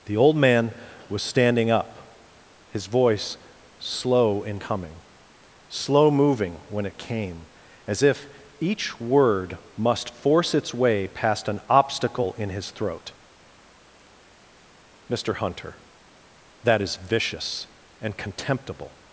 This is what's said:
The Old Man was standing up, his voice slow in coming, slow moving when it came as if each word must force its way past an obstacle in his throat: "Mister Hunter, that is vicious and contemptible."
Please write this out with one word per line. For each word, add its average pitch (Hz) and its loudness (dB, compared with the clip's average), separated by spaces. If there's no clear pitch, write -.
The 104 -2
Old 147 6
Man 120 4
was 101 -4
standing 120 2
up, - -2
his 95 -8
voice 117 0
slow 120 0
in 104 -8
coming, 92 -8
slow 147 4
moving 131 2
when 104 -4
it 95 -8
came 92 -8
as 104 0
if 139 2
each - -4
word 117 2
must 113 -2
force 160 2
its - 0
way 113 2
past - -2
an 104 -4
obstacle 123 2
in 104 -6
his 95 -8
throat: 90 -8
"Mister 113 -4
Hunter, - -8
that 113 4
is 98 -4
vicious - -4
and 107 -8
contemptible." - -8